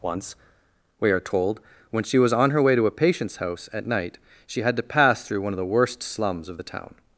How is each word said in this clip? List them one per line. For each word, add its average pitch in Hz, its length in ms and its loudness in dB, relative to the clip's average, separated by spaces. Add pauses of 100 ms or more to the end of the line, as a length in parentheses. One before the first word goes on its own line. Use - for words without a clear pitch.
Once, 90 340 -6 (640)
we 107 120 2
are 92 80 2
told, 95 400 -2 (300)
when 113 140 -2
she - 140 0
was 123 160 6
on 131 180 4
her 143 100 2
way 135 140 4
to 113 120 4
a 101 40 2
patient's 156 460 -2
house 87 360 -6
at 104 120 -8
night, 104 320 -4 (280)
she - 160 -6
had 120 140 0
to 113 80 -4
pass 135 400 4
through 101 180 -4
one 101 120 -4
of 92 40 -4
the 92 80 -2
worst 117 360 2
slums 92 480 -4
of 85 100 -12
the 90 60 -12
town. - 320 -12 (220)